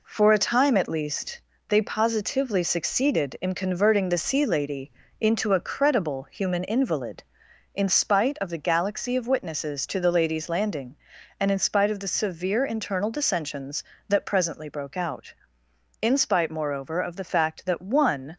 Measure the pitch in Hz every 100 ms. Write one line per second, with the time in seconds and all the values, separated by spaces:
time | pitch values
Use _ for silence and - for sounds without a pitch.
0 | _ - 214 214 - 240 285 214 - 160
1 | 147 - - - _ _ - 214 214 214
2 | 226 226 202 262 262 202 170 175 - -
3 | 277 196 139 - 185 180 190 175 208 208
4 | 185 175 - 277 277 160 143 139 131 _
5 | _ _ 220 226 214 190 - - 285 262
6 | 156 135 - - 190 180 - 240 240 151
7 | 120 95 _ _ _ - _ - 196 -
8 | - 196 247 285 180 165 170 165 190 208
9 | - 254 233 - 175 151 151 143 - 190
10 | 175 175 160 160 156 170 214 160 127 -
11 | _ - - _ 196 196 - 202 208 208
12 | 196 - 208 165 185 208 269 220 - 190
13 | 208 254 - 175 156 139 135 147 - -
14 | - 202 - 196 170 147 151 147 139 180
15 | 175 120 - - _ _ _ _ _ _
16 | 226 277 - 185 165 156 147 139 135 165
17 | 180 175 185 175 160 - - 175 190 269
18 | 262 139 131